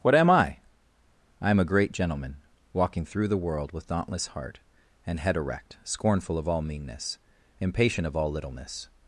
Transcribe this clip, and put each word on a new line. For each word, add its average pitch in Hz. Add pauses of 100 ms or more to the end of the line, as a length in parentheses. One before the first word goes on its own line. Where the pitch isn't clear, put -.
What 127
am 165
I? 139 (840)
I 101
am 101
a 92
great 98
gentleman, 71 (360)
walking 90
through 104
the 98
world 78
with 82
dauntless 85
heart - (440)
and 85
head 87
erect, 69
scornful 95
of 78
all 82
meanness, 73 (420)
impatient 95
of 76
all 78
littleness. 67 (180)